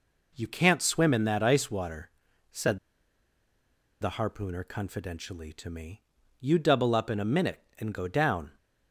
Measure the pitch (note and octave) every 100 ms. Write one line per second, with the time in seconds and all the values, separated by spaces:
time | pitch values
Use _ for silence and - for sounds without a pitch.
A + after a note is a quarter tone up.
0 | _ _ _ - A2 - F3 D#3+ - -
1 | E3 A#2+ G#2+ G#2 A2 C#3 - G2+ F2 D#2+
2 | - _ _ _ _ - B2+ G2 _ _
3 | _ _ _ _ _ _ _ _ _ _
4 | F#2+ - G#2+ - G2 F2 F#2 - G2 G#2
5 | F#2 E2 - F2 D#2 - F2 E2 D#2+ G#2
6 | _ _ _ _ B2+ E3 D#3 C3 B2 A2+
7 | G#2+ G#2 G#2 D#3 C#3+ - _ - A2 G2
8 | F#2 C#3+ D3+ F2+ D2+ _ _ _ _